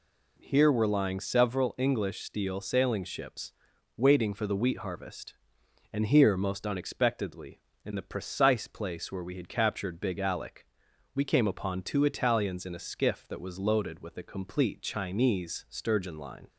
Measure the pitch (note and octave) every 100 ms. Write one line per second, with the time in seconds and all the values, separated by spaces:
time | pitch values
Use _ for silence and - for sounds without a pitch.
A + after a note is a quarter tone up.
0 | _ _ _ _ - C#3 D3+ B2 G#2+ G#2
1 | F#2+ F#2+ - A#2+ B2 C3 B2+ - C3+ B2+
2 | G2 - - G#2 F#2+ F#2+ - B2+ C3 G#2+
3 | F2+ - C#2+ - - _ _ _ _ -
4 | C3 C#3+ G#2+ G2+ G#2 G2 B2 A#2 G#2+ E2+
5 | C2 - - _ _ _ _ _ _ G#2+
6 | G#2 D3 B2 F#2 G2 G2 G#2 F#2+ - -
7 | A#2+ - F#2+ E2 D2+ - _ _ - G2+
8 | - G2+ - - C#3 A#2+ - - G2 E2+
9 | - F#2+ F2 F2+ F2 - A2 - F#2+ E2+
10 | G2 F2+ F#2+ F2 A#1 - _ _ _ _
11 | _ C3+ C#3+ C#3+ A2 - F#2+ F#2 - C#3
12 | C#3+ - B2+ A2+ G2+ F2+ F#2 E2+ - -
13 | C3 - _ D2+ F2+ F2 G2+ A2 F2+ D#2+
14 | E2+ - - F#2+ F#2 - A#2+ - - G#2+
15 | F#2 G2 C3 G2 E2+ - - - - G#2+
16 | F#2 D#2 C#2 G1+ -